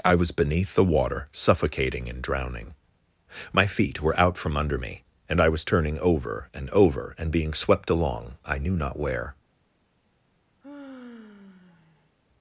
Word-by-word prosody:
I 90 - +5
was 85 0 0
beneath 85 +7 -1
the - - +5
water, 85 -5 0
suffocating 65 -2 +3
and 60 +1 -12
drowning. 60 -2 -6 0.8
My 95 +1 +5
feet 95 - -2
were 80 +2 0
out 90 0 +4
from 80 -4 -3
under 75 -3 -2
me, 65 - -11 0.3
and - - 0
I 80 - +6
was 80 0 +3
turning 80 -3 0
over 85 -7 -2
and 70 -2 -11
over - - +3
and 80 -1 -5
being 80 -1 -2
swept 75 - +4
along 65 -7 -3
I 75 - -4
knew 90 +8 -3
not 75 -6 -5
where. - - -5
75 Hz, 145 wpm, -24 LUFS, 65-85 Hz, 0.8 s, I